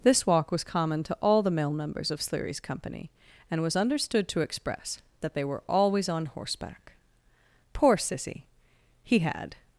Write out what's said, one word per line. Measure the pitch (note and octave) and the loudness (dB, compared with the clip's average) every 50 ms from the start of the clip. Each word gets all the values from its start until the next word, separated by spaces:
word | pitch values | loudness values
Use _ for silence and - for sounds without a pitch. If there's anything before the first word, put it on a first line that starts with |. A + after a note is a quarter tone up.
| - | 6
This | A#3+ C4+ - - | 6 6 6 4
walk | G3+ F3 D#3+ D3+ - | 4 4 4 2 0
was | F3+ E3 - | -4 -4 -4
common | - - F3 D#3+ D#3+ D#3 D#3 D#3+ | -4 -2 -2 0 0 -2 -2 -4
to | - - _ | -6 -6 _
all | - G#3 G#3+ G#3+ G3+ | 4 4 4 6 4
the | F#3+ | 2
male | F3 D#3+ D3+ D3 D3 | 0 0 0 0 -2
members | D3+ D3+ D3+ - - D#3 - | -2 -4 -6 -6 -6 -4 -6
of | D#3 C#3+ - | -4 -4 -4
Sleary's | - - C#3+ - - - - | -4 -4 -4 -4 -6 -8 -8
company, | - - C3+ - - - - - - - _ _ _ - - - _ _ | -8 -8 -10 -8 -8 -10 -10 -10 -12 -14 _ _ _ -20 -20 -20 _ _
and | E3+ D#3+ | -2 -2
was | E3 E3 - | 0 0 0
understood | F#3+ G#3 B3 D4 C#4+ - - - A3 F#3+ - | 0 0 0 0 -2 -2 0 0 0 0 0
to | - F3 | -2 -2
express, | D3+ - - - _ - - - - - - - _ _ _ _ | -2 -2 -6 -8 _ -8 -8 -8 -10 -12 -12 -12 _ _ _ _
that | - D#3+ _ | -8 -6 _
they | D#3 C#3 | -4 -4
were | C#3 C#3 - _ - | -4 -6 -8 _ 0
always | - F#3+ G3+ G3+ G3 G3+ F#3 F#3 | 2 2 4 4 2 0 0 -2
on | E3 D#3+ D#3+ | -2 -4 -4
horseback. | D3 - - - - - - - - - - _ - - _ _ _ _ _ _ _ _ _ _ _ _ _ _ _ _ | -6 -8 -10 -8 -8 -8 -8 -8 -12 -12 -18 _ -20 -20 _ _ _ _ _ _ _ _ _ _ _ _ _ _ _ _
'Poor | - D4+ C4+ A3 - | 4 6 6 6 6
Sissy! | - - F#3 - - - - - _ _ _ _ _ _ _ _ _ _ _ _ _ | 2 -4 -6 -6 -8 -10 -12 -12 _ _ _ _ _ _ _ _ _ _ _ _ _
He | - B3+ G#3 | 2 2 4
had | E3 D#3 - - - D2+ - - _ _ _ | 4 2 -2 -4 -10 -12 -14 -18 _ _ _